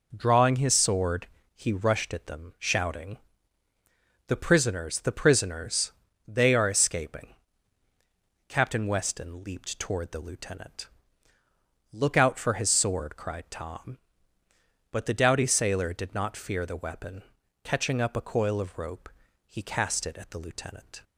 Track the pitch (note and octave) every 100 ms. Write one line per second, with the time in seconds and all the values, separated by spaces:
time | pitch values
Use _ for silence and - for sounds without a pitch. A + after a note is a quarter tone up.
0 | _ A2 A#2 A#2+ B2+ C3 C3+ - - F#2+
1 | F2+ F2+ - _ _ _ A#2+ G2 A2 G#2+
2 | - F2 - D#2 E2 _ - - F2+ D#2+
3 | F2 A2+ _ _ _ _ _ _ _ _
4 | _ _ - B2 - E3+ B2 F#2 D#2+ -
5 | - - D#3 C3 F#2+ D#2+ E2 - - _
6 | _ _ - A2 B2 B2 G2+ G2 - F2
7 | D2+ - - - _ _ _ _ _ _
8 | _ _ _ _ _ C#3+ B2+ A2+ G#2 G2+
9 | - - E2+ F2 F#2+ F2+ - - - F#2
10 | E2+ D#2+ D#2 E2+ - F#2+ - - - _
11 | _ _ _ _ _ _ _ _ _ A2
12 | C#3+ D3 C3 - - G#2 G#2+ - G#2 F#2
13 | F2+ - - D#2+ - - E2 E2+ - B2+
14 | _ _ _ _ _ _ _ _ _ A2+
15 | - A2 B2+ C3 C3 - G#2+ F#2+ E2+ F2
16 | F#2+ G#2+ G#2 - - F#2+ E2+ E2 E2 -
17 | F2+ G2 - _ _ _ - C3+ - B2+
18 | A#2+ G#2+ - A#2+ G#2 G#2 F#2 - D#2+ F#2
19 | - - _ _ _ - - - G#2 -
20 | - - - E2+ E2+ - - F#2 _ -
21 | _